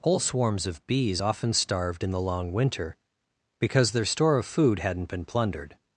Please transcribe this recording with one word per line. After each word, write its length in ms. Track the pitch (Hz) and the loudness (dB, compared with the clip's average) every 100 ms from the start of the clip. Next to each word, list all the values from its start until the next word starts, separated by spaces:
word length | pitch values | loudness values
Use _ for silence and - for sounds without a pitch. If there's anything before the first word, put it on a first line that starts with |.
Whole 160 | - 139 | 2 2
swarms 460 | - 127 120 98 | 0 0 0 0
of 200 | 95 85 - | -4 -8 -2
bees 340 | 127 120 90 | 0 0 0
often 320 | 101 113 117 | 0 0 0
starved 520 | 107 - 95 90 85 | 0 0 -2 -2 -2
in 80 | 95 | -2
the 100 | 92 | 0
long 300 | 92 90 90 | 0 -2 -2
winter 420 | 95 131 - 80 - _ _ _ _ _ _ | 0 0 0 -8 -10 _ _ _ _ _ _
because 320 | 117 135 120 | 0 2 2
their 140 | 120 107 | 0 -2
store 320 | - 156 135 | 2 2 2
of 80 | - | 0
food 340 | - 143 98 | 2 4 4
hadn't 320 | 101 90 87 | -2 -4 -6
been 160 | 90 | -6
plundered. 520 | 85 120 110 80 73 - _ | -4 -2 -2 -4 -12 -18 _